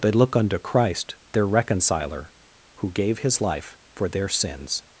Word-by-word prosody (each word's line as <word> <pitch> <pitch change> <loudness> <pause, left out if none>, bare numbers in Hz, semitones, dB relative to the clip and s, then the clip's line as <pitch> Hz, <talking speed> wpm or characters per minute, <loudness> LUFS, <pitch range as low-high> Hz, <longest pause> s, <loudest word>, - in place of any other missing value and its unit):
They 105 - +4
look 125 +3 +4
unto 105 -4 +3
Christ 120 -8 0 0.2
their 105 - +3
reconciler, 100 -8 +1 0.5
who 100 - -5
gave 105 +4 -1
his 130 -2 +2
life - - -4 0.2
for - - -2
their 100 0 -2
sins. - - -1
105 Hz, 155 wpm, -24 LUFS, 100-115 Hz, 0.5 s, They